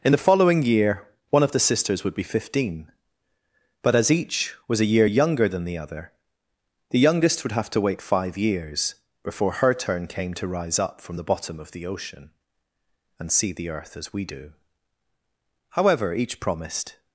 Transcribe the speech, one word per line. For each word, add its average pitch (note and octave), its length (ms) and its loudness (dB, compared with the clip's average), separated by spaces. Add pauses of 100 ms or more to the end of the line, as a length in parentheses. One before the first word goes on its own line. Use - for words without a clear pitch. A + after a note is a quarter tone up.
In C#3+ 100 6
the D3 140 2
following F3+ 380 6
year, G#2+ 460 2 (200)
one C#3+ 140 4
of C#3 80 2
the B2+ 80 0
sisters - 460 0
would F#2 100 -2
be G2 80 -4
fifteen: G2+ 680 -4 (920)
but A#2+ 140 4
as A#2 120 4
each - 460 0 (140)
was A2+ 100 2
a A2 60 4
year A2 200 6
younger A#2+ 440 4
than F2+ 160 -4
the F2 160 -6
other, D#2 320 -12 (800)
the B2+ 80 4
youngest D#3+ 420 4
would G#2+ 120 -6
have A2 180 -2
to G#2+ 100 0
wait G2 180 0
five F#2 380 -2
years F2+ 560 -2 (300)
before F#2 300 -2
her B2+ 200 2
turn F2 320 -4
came F2+ 300 -6
to - 100 -8
rise F2 320 -4
up - 240 -4
from E2+ 160 -10
the E2+ 80 -8
bottom E2+ 360 -4
of D#2 120 -16
the F2 140 -12
ocean, F2 460 -12 (880)
and E2 140 -6
see F#2+ 220 -2
the E2+ 160 -8
earth - 260 -10
as - 160 -12
we G2+ 140 -6
do. D2+ 260 -14 (1160)
However, D3 440 2
each A#2 280 -4
promised E2 560 -6 (160)